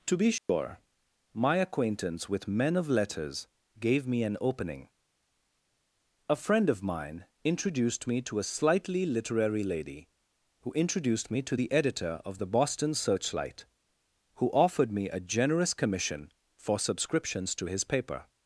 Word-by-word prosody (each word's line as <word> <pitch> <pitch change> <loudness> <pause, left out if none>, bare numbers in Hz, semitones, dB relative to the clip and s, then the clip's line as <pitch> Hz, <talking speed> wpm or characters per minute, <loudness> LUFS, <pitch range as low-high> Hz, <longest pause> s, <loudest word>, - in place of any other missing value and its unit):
To 180 - +3
be 220 +4 +5
sure, 225 - -2 0.5
my 135 - +3
acquaintance 105 - -1
with 100 0 -3
men 125 - +2
of 180 -4 0
letters 100 - -1 0.3
gave 125 +4 +2
me 120 -2 +1
an 105 -1 -1
opening. 120 - -3 1.4
A 150 - +4
friend 210 +6 +3
of 100 -4 +1
mine 85 -2 -6 0.2
introduced 150 - 0
me 120 +1 0
to 110 -4 -3
a - - -2
slightly 180 - +2
literary 110 - 0
lady 75 -6 -6 0.5
who - - -7
introduced 155 - +1
me 135 - 0
to 130 -1 -2
the 125 -2 0
editor 120 - +1
of 95 0 -9
the 105 - -5
"Boston 145 +8 +2
Searchlight," 95 - -1 0.7
who 125 - +1
offered 175 -11 +4
me 100 -2 -2
a 95 - -5
generous 135 - +2
commission 85 -7 -2 0.2
for 105 -1 -1
subscriptions 95 - 0
to 95 - -4
his 95 +2 0
paper. 130 +6 -3
115 Hz, 145 wpm, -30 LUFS, 95-150 Hz, 1.4 s, be